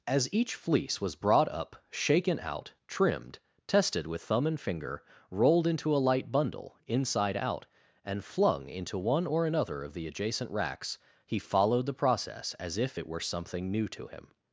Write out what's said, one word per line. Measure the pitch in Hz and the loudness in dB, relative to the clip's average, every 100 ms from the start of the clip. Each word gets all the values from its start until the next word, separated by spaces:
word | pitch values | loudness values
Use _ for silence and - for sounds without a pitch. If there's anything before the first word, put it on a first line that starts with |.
| - | 2
As | 135 123 | 0 2
each | 208 240 | 0 0
fleece | - - 143 131 - | -4 2 2 2 -4
was | 95 | -4
brought | 80 101 120 156 | 0 4 6 4
up, | 80 80 - _ | -2 -8 -12 _
shaken | - - 156 180 165 | -4 4 4 4 -2
out, | 80 73 - _ _ | -4 -8 -10 _ _
trimmed, | - 185 73 60 - _ _ - | 0 2 2 -6 -18 _ _ 2
tested | 202 190 90 78 | 2 2 -2 -2
with | 82 | -6
thumb | - 110 151 | 0 2 2
and | 156 | -2
finger, | - 85 67 73 _ - _ | -2 -4 -4 -8 _ -20 _
rolled | 92 127 170 165 | 4 6 6 4
into | 160 160 | 0 2
a | 143 | 2
light | 131 131 113 | 4 2 2
bundle, | 131 139 - - _ - | 0 0 -4 -12 _ -2
inside | 123 135 107 101 95 | 0 0 0 0 0
out, | 127 85 - _ _ _ | -2 -4 -8 _ _ _
and | - 98 | -6 -6
flung | - - 196 76 67 | -4 2 2 2 -6
into | 87 90 98 | -8 -6 -2
one | 101 147 175 | 0 0 0
or | 156 | 0
another | 165 160 123 73 | 0 0 -2 -4
of | 71 | -6
the | 85 80 | -6 -8
adjacent | 71 104 117 127 | -4 -4 -4 -4
racks, | 98 73 65 - - _ _ _ | -2 -2 -4 -10 -12 _ _ _
he | 107 | -4
followed | - 98 104 123 | 2 4 4 2
the | 127 | 0
process | 127 135 113 - - - | 0 2 2 -2 -8 -10
as | - 87 87 | -8 -6 -2
if | 131 - | -2 -4
it | - | -6
were | 82 | -6
something | - 87 85 90 92 | -4 -6 -6 -6 -2
new | 107 107 | -2 -2
to | - - | -6 -12
him. | - - _ _ | -14 -16 _ _